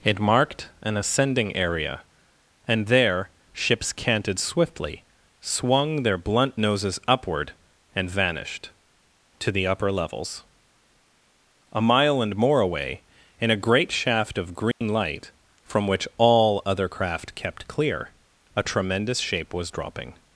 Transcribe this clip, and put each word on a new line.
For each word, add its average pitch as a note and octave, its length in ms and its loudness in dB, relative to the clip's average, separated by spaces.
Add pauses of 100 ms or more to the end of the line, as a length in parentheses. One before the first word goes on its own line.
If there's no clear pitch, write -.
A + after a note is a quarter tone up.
It G2+ 160 2
marked A#2+ 500 2 (120)
an G#2+ 160 -4
ascending B2+ 580 0
area, E2 460 -2 (680)
and A2 200 0
there G#2+ 420 2 (240)
ships - 400 -2
canted G#2+ 460 -2
swiftly, - 640 -4 (380)
swung C#3+ 600 0
their G#2 160 2
blunt A2+ 400 0
noses G2+ 500 0
upward, F2 440 0 (420)
and F#2 160 -4
vanished, F2+ 640 -4 (680)
to - 120 -2
the F#2+ 160 0
upper G2 240 0
levels. E2+ 520 -6 (1300)
A A2 100 0
mile C3 400 4
and G#2 140 -2
more B2+ 260 4
away, D2+ 420 -2 (360)
in A#2 120 2
a G#2+ 120 0
great B2+ 280 4
shaft A2 480 -2
of F2+ 160 -8
green A2 340 -4
light G2 420 -4 (320)
from G#2 240 -2
which F#2+ 200 0 (100)
all A2+ 480 6
other F#2+ 240 -2
craft - 460 -6
kept - 320 -10
clear, C3+ 420 -4 (460)
a G#2 80 2
tremendous G2+ 560 -2
shape - 340 -4
was F2 160 -4
dropping. - 460 -10 (200)